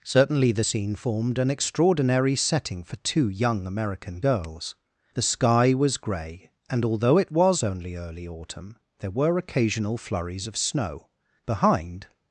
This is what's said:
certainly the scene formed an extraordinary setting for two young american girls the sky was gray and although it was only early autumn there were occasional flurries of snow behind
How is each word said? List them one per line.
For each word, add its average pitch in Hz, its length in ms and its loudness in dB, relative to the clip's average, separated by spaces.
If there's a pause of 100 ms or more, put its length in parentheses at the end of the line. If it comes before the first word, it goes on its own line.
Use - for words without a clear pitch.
certainly 135 500 4
the 107 100 2
scene 104 340 -2
formed 117 440 -2
an 131 120 0
extraordinary 135 840 2
setting 101 480 -2
for - 140 -12
two 139 320 0
young 98 380 0
american 98 540 -6
girls 87 560 -2 (400)
the 120 80 -2
sky 120 500 4
was 135 240 0
gray 82 540 -8 (180)
and 120 160 0
although 117 320 4
it 190 140 2
was 170 320 2
only 90 340 -4
early 85 320 -10
autumn 82 480 -14 (220)
there 98 120 -4
were 151 280 0
occasional 113 580 0
flurries 92 500 -6
of 104 100 -10
snow 90 520 -4 (380)
behind 95 600 0 (240)